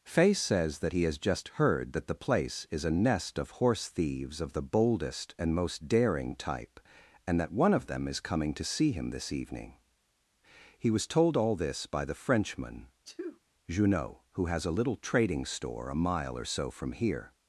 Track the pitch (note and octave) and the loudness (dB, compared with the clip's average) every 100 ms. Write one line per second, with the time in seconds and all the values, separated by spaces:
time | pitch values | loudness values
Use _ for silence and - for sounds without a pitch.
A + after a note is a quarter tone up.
0 | - - F#3+ G3+ - G2 D#2+ D2 E2 F2 | 2 6 6 4 2 2 2 0 0 2
1 | E2 D2+ G#2 F2+ - - D3 D2 B1 D#2 | 2 2 0 0 -4 0 2 2 0 -6
2 | - - - A2+ B1+ - - D#2+ D#2+ E2 | -4 -6 0 0 0 -6 -6 -4 0 2
3 | A#2+ G2+ - - C#2+ - B2 A2 - - | 4 2 0 -6 -6 0 2 2 -2 -2
4 | D#2 C2 C2+ D#2 D2+ D#2 C2+ A2 A#2 G#2+ | -2 -2 -8 -6 -4 -4 0 4 4 2
5 | C#2 - - - E2 E2 F2 - D2 A2+ | -2 -8 -12 -2 0 2 0 -4 0 2
6 | A#2+ D2+ B1+ C#2 - B1+ A1+ - _ - | 4 0 -4 -6 -6 -6 -8 -20 _ -20
7 | - _ - E2+ D#2+ F#2+ F#3+ G3+ - C2 | -20 _ 0 0 0 2 4 4 0 -6
8 | C#2 C#2 - E2+ D2+ D2 - - D#3 F#2+ | -4 -6 -2 -2 0 -2 -6 0 0 0
9 | B1 B1 - C#2+ B1+ B1 A1+ - _ _ | -6 -6 -6 -6 -6 -10 -12 -18 _ _
10 | _ _ _ _ _ - - _ A#2+ G#2+ | _ _ _ _ _ -20 -20 _ 2 2
11 | - D#3+ E3+ C#3+ A2 F#2 D#2 - - D2 | 2 4 4 4 2 0 -2 -4 -6 -4
12 | C#2 D2 - A#2+ F#2+ - A#1+ A#1 A#1 _ | -4 -4 2 2 2 -6 -10 -12 -18 _
13 | - - F4+ - _ _ - F2 G#2 F#2 | -20 -12 -12 -12 _ _ -6 2 4 4
14 | B1 - _ - E2+ E2+ F2+ E2+ B2 G2+ | -2 -10 _ -4 -2 0 0 0 0 -2
15 | - C3 A2 D2 C2 - B1+ A1+ B1+ D2 | 0 2 2 0 -4 -6 -8 -8 -4 0
16 | F2 F2 C2+ B1 A1+ - C2 - C2+ B1 | 0 0 -4 -8 -6 -4 -6 -6 -10 -2
17 | A2+ C2+ - _ | -2 -2 -8 _